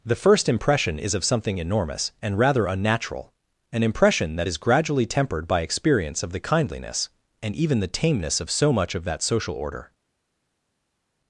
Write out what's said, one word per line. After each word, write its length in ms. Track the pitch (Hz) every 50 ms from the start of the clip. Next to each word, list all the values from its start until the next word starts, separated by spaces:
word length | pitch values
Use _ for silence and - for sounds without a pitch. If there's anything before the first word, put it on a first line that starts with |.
| _
The 120 | 110 -
first 340 | - - 190 214 - - -
impression 480 | 127 104 - - 143 139 - - 80
is 160 | 76 - 104 104
of 100 | 95 -
something 360 | - 127 113 - 113 98 87
enormous 520 | 82 82 101 110 90 73 65 - - - _ _ -
and 160 | 107 98 98
rather 260 | 123 139 143 123 101
unnatural, 680 | 87 95 95 98 107 113 117 - - - 65 - _ _ _ _ _ _ _ _ _
an 120 | - 113 113
impression 520 | 113 107 - 190 208 196 - 101 80 78
that 140 | 85 87
is 100 | 95 82
gradually 480 | - - 120 120 151 160 - 147 135 117
tempered 400 | 110 - 143 139 - 87 80 85
by 160 | 82 95 85
experience 600 | 82 - - - - 160 143 107 82 73 82 -
of 80 | - 87
the 80 | 90 90
kindliness 720 | - - 151 165 151 98 69 64 64 57 62 - - - _ _ _ _ _ _
and 100 | - 107 101
even 260 | - 160 156 139 110
the 80 | 95 90
tameness 500 | - - - 165 156 107 80 73 - -
of 100 | - -
so 220 | - - 147 151
much 240 | 135 104 95 - -
of 120 | 92 82
that 180 | 85 78 78 -
social 320 | - 120 110 - - 76
order. 340 | 64 73 73 87 120 123 - _ _ _ _ _ _ _ _ _ _ _ _ _ _ _ _ _ _ _ _ _ _ _ _ _ _ _